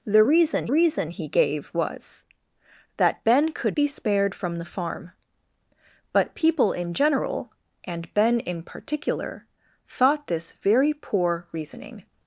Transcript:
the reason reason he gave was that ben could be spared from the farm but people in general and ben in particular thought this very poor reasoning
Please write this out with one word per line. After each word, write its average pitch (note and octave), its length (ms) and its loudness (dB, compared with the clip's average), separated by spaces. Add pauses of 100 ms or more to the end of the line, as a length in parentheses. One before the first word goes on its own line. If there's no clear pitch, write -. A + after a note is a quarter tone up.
the G#3+ 180 6
reason C4+ 440 2
reason C#4 440 0
he E3+ 180 -6
gave D3 460 0
was - 520 -4 (720)
that - 260 0
ben D4 300 2
could F#3+ 240 -2
be D4 120 2
spared G3+ 480 0
from E3+ 220 -4
the E3+ 80 -6
farm E3+ 480 -8 (1000)
but - 220 2
people D4+ 380 2
in F3 200 -4
general C4 600 0 (320)
and E3+ 300 -8
ben A#3 260 2
in E3+ 220 -6
particular - 840 -6 (420)
thought D4 380 0
this D#3+ 260 -4
very C4 400 2
poor F3 600 -2
reasoning - 520 -8 (220)